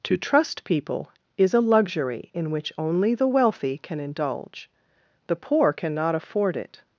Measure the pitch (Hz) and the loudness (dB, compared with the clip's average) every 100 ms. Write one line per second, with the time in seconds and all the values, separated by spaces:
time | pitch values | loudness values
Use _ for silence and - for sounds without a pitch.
0 | - 185 - 285 320 - - 156 143 131 | 0 -2 4 2 2 -8 -2 -2 0 -8
1 | 151 _ _ - 190 240 226 220 214 165 | -8 _ _ 0 2 4 4 4 4 -2
2 | 131 117 - 175 160 156 - - 160 175 | -4 -4 -8 -6 -4 -4 -6 -6 -2 0
3 | 208 233 262 262 240 - 135 139 - 156 | 0 0 2 4 2 0 -4 -6 -8 -8
4 | 143 143 143 123 - - - _ _ _ | -6 -4 -4 -4 -10 -18 -20 _ _ _
5 | _ _ - 165 - 302 185 147 160 151 | _ _ -6 -6 0 2 2 2 -4 -2
6 | 160 160 - 208 202 147 - - _ | -2 -2 -4 -2 -2 -2 -10 -16 _